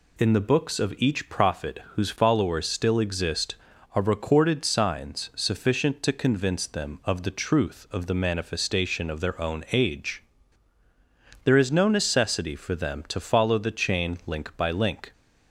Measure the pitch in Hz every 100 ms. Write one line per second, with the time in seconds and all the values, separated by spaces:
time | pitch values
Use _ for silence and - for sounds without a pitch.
0 | _ - 113 107 101 151 160 - 104 -
1 | 123 151 - - 98 - 78 - - -
2 | 101 - 113 113 95 80 - - 113 113
3 | 107 92 85 76 - - - - - 107
4 | 101 104 - 147 160 147 - - 104 73
5 | 73 - - - - 98 131 123 147 135
6 | - 135 135 101 95 90 - - 73 71
7 | - 90 92 - - 156 87 - - 98
8 | 87 92 92 87 - - - 98 90 -
9 | 82 78 87 - 82 80 - 120 113 71
10 | - - _ _ _ _ _ _ _ _
11 | _ _ _ - - 135 131 160 202 208
12 | - 131 110 - 80 71 - 85 76 71
13 | - - - 117 110 110 110 - - 90
14 | 85 87 - 78 76 - 85 87 107 71
15 | - _ _ _ _